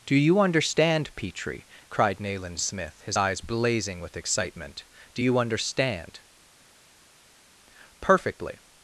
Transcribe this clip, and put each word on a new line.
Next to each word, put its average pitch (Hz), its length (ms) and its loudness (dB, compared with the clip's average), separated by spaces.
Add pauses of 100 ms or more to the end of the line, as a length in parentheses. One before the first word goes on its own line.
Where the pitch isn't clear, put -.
"Do 139 80 4
you 156 240 6
understand, 160 760 2
Petrie?" - 520 -8 (240)
cried 104 280 2
Nayland 92 400 -6
Smith, 87 460 -6
his 104 140 -2
eyes 98 240 2
blazing 117 600 -2
with 82 160 -12
excitement. 85 680 -6 (320)
"Do 120 80 -2
you 123 160 2
understand?" 117 840 -2 (1800)
"Perfectly." - 560 0 (260)